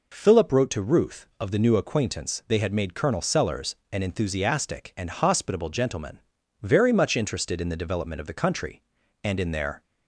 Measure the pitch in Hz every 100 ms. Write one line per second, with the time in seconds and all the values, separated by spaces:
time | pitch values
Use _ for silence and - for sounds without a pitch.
0 | _ - 202 226 - 135 135 - 98 156
1 | 90 - - _ 101 104 117 107 - 156
2 | 117 - 69 - _ 110 104 104 98 -
3 | 127 95 - 160 104 64 - - _ 101
4 | 95 - 104 95 101 147 - - - -
5 | 87 - 170 180 - 90 82 95 123 85
6 | 76 - _ _ _ _ 101 151 247 214
7 | 156 127 101 90 - 85 87 82 85 90
8 | 82 76 76 85 180 170 73 - _ _
9 | _ _ 104 98 87 78 71 - _ _